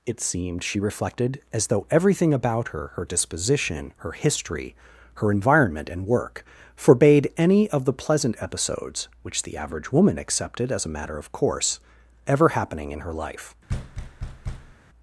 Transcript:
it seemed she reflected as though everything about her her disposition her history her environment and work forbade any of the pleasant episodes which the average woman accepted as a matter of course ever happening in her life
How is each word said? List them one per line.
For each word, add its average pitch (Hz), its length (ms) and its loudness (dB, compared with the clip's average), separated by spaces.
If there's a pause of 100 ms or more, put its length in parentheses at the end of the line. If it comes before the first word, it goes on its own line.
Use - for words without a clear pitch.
it 117 140 -4
seemed 87 440 -6
she - 160 -4
reflected 104 600 -2 (120)
as 113 140 -2
though 104 240 0
everything 170 420 4
about 120 360 0
her 73 260 -10
her 92 100 -6
disposition 85 920 -2
her 80 160 -10
history 73 640 -4 (400)
her 107 140 0
environment 104 600 4
and 92 180 -8
work 117 360 -2 (320)
forbade 147 640 8
any 196 320 4
of 135 160 -2
the 131 80 0
pleasant 143 480 -2
episodes - 680 -6 (140)
which - 220 -6
the - 120 -10
average 76 380 -8
woman 139 240 6
accepted 107 540 -4
as 104 140 -4
a 78 100 -6
matter 76 220 -8
of - 140 -12
course - 480 -2 (460)
ever 139 240 4
happening 78 420 -4
in 73 100 -10
her 82 120 -8
life 78 420 -10 (1500)